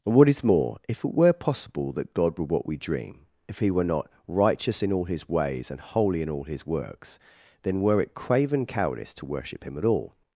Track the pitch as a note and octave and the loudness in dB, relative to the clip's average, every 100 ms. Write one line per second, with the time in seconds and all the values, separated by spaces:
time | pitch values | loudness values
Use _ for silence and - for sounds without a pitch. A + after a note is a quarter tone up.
0 | - A#2+ D3 C#3 A#2 F2 B1 A1+ - A2+ | 6 8 8 6 4 4 2 -6 -8 -4
1 | - - F3 E3+ - C#3 - D2 C#2 C#2 | -2 4 4 4 -2 -4 -6 -6 -4 -6
2 | - - E2+ D#2+ D2+ D#2+ - D2+ - C#2+ | -4 0 0 0 -2 -2 -2 -8 -4 -6
3 | G#1 - _ _ - - G#2 F2+ F2 D#2 | -6 -16 _ _ -16 -2 0 2 2 0
4 | - _ - F2+ G#2 - - G#2+ G2+ F#2+ | -4 _ -4 2 2 2 -2 -2 -2 -2
5 | F2 E2 - E2 C#2+ C2 B1 C2+ - A2+ | -2 -6 -2 -2 0 -4 -8 -12 -4 0
6 | G#2 E2+ D#2 D2 C#2+ C#2+ D2 D#2+ G#1+ G1+ | 0 0 -4 -6 -6 -10 -4 -6 -6 -14
7 | - - _ _ _ _ G2 F#2+ G2+ G#2 | -16 -18 _ _ _ _ -4 0 2 2
8 | - - - B2+ C#3+ C#3+ B2 - E2 A#1+ | 0 -6 0 0 2 -2 -2 -2 -2 -2
9 | G#1 - C2+ C#2+ - - - C#2+ G#2+ F#2+ | -10 -12 -8 -8 -8 -12 -10 -2 0 0
10 | G#1 _ _ | -2 _ _